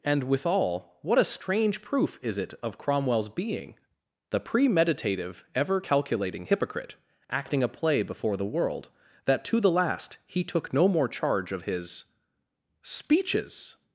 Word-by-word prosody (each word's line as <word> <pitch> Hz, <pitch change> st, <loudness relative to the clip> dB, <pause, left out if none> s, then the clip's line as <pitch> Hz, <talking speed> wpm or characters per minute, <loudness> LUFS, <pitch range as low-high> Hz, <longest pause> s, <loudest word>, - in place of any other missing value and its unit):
And 145 Hz, -1 st, +2 dB
withal, 130 Hz, -, 0 dB
what -, -, +4 dB
a -, -, +6 dB
strange 210 Hz, +1 st, 0 dB
proof 275 Hz, +5 st, 0 dB
is -, -, -3 dB
it -, -, -4 dB
of -, -, -5 dB
Cromwell's 130 Hz, -7 st, +1 dB
being 200 Hz, -, -5 dB, 0.5 s
the -, -, +2 dB
premeditative 165 Hz, -, +2 dB
ever 190 Hz, +6 st, +1 dB
calculating 140 Hz, -, 0 dB
hypocrite, 90 Hz, -, -1 dB, 0.3 s
acting 140 Hz, 0 st, 0 dB
a 125 Hz, -, +3 dB
play 155 Hz, -5 st, +1 dB
before 105 Hz, 0 st, -2 dB
the 100 Hz, -, -3 dB
world, 100 Hz, -, -2 dB, 0.4 s
that 135 Hz, 0 st, +3 dB
to 230 Hz, -, +2 dB
the 200 Hz, -3 st, +6 dB
last 175 Hz, -1 st, 0 dB
he 180 Hz, -, -1 dB
took 175 Hz, -5 st, -3 dB
no 170 Hz, +8 st, +6 dB
more 160 Hz, -9 st, +3 dB
charge 95 Hz, -4 st, -1 dB
of 95 Hz, -2 st, -4 dB
his 90 Hz, -1 st, -3 dB, 0.8 s
Speeches! 370 Hz, +5 st, +1 dB
140 Hz, 145 wpm, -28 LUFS, -, 0.8 s, a